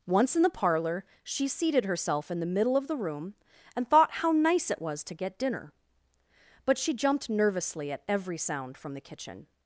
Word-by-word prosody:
Once 205 - +4
in 330 - +4
the 365 - +6
parlor, 170 - -1 0.2
she 275 - -2
seated 285 -3 +2
herself 165 -4 -1
in 175 - -4
the 165 - -3
middle 210 +9 +1
of 275 0 +1
the 320 - -3
room 175 - -7 0.4
and 245 0 -3
thought 310 +4 +7
how 330 0 0
nice 320 +2 +4
it - - -4
was 155 -2 -4
to - - -9
get 185 +2 -7
dinner; 265 +1 -4 0.9
but 270 0 +3
she 290 +5 -1
jumped 275 +1 0
nervously 185 -8 0
at 140 - -8
every 190 -4 -3
sound 135 -4 -3
from 150 -3 -11
the 140 - -11
kitchen. - - -15
200 Hz, 200 wpm, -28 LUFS, 165-275 Hz, 0.9 s, thought